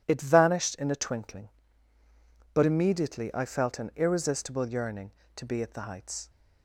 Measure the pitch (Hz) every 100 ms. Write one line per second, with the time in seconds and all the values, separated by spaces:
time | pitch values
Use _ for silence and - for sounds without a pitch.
0 | - 156 139 165 165 175 - - 143 143
1 | - 117 107 92 110 _ _ _ _ _
2 | _ - _ _ _ - 156 160 185 180
3 | 147 - 117 - 131 - 123 - 113 -
4 | 170 175 156 139 - 131 120 123 117 101
5 | 98 _ _ - 123 120 113 - 107 92
6 | - - - _ _ _